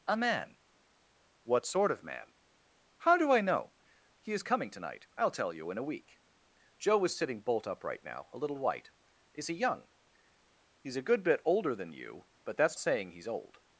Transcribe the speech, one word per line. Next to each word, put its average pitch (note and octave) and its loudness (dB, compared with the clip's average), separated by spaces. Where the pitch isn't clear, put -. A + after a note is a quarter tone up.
"A G#3+ 2
man." A3 -2
"What A#2+ 2
sort F#3+ 2
of G2+ -4
man?" C2 -12
"How F4 6
do D#4 4
I A#3+ 6
know? E3 0
He G#3+ -6
is G3+ -2
coming F#3 0
tonight. D2+ -10
I'll G#3+ 2
tell F#2 -2
you D#2+ -8
in F#2+ -4
a A#2+ -4
week." - -10
Joe G#3+ 4
was F#3 2
sitting B2+ -4
bolt A2+ 0
upright F2 -6
now, C2 -10
a - -12
little C#3+ -4
white. G2+ -2
"Is C#3+ -10
he E3+ -6
young?" G3 -4
"He's C3 -10
a C3 -2
good A3 2
bit E3+ 4
older E3+ 2
than F2+ -10
you, B1+ -14
but G#2+ -6
that's D#3 2
saying G#2 -2
he's E2+ -12
old." - -8